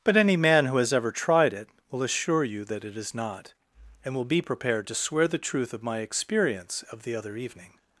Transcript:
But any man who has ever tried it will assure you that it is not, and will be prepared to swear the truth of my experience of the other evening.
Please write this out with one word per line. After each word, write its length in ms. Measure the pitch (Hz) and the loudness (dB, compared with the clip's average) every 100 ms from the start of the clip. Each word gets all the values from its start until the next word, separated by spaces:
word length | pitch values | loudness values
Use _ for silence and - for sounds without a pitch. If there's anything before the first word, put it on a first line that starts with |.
But 140 | - 208 | 4 4
any 180 | 202 | 6
man 300 | 180 160 156 | 4 6 6
who 120 | 135 131 | 6 2
has 140 | 120 | 2
ever 200 | 131 117 | 2 0
tried 420 | - - 165 156 | -2 2 4 4
it 140 | 98 110 _ _ | 0 -16 _ _
will 100 | 127 | -6
assure 420 | 131 - - 160 | -4 -2 0 0
you 220 | 131 104 | 0 -6
that 180 | 104 104 | -6 -8
it 140 | 107 104 | -8 -10
is 160 | 104 | -8
not, 400 | 117 113 95 - _ _ _ - _ | -6 -8 -8 -16 _ _ _ -20 _
and 120 | 131 | -8
will 100 | 131 | -6
be 160 | 123 165 | 0 -2
prepared 460 | - 127 127 110 104 | 0 -4 -2 -2 -4
to 80 | |
swear 320 | 113 - 156 165 | -6 -4 0 0
the 100 | 165 | 0
truth 360 | - 143 120 | -2 -4 -4
of 100 | 113 | -6
my 160 | 117 113 | -6 -6
experience 840 | 110 - - 220 175 98 90 - - | -4 -6 -2 0 0 -2 -8 -12 -12
of 120 | 110 | -12
the 120 | 123 | -8
other 220 | 113 104 107 | -8 -8 -10
evening. 360 | 123 175 180 _ _ _ | -10 -14 -20 _ _ _